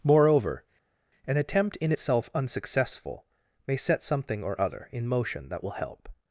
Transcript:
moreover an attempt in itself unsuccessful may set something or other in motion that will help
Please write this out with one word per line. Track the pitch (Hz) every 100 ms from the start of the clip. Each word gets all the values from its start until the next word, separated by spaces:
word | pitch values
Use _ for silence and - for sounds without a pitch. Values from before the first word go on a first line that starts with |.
moreover | 143 151 151 151 95 64 _ _ _ _ _ _ -
an | 143
attempt | 147 196 202 -
in | 156
itself | 156 - 123 -
unsuccessful | 156 131 - - 135 - - 71 62 _ _ _ _ -
may | 135
set | - 160
something | - 143 - 107
or | 95 95
other | 95 - -
in | 120 120
motion | 123 117 - 69
that | 87
will | 98 -
help | 64 52 - - _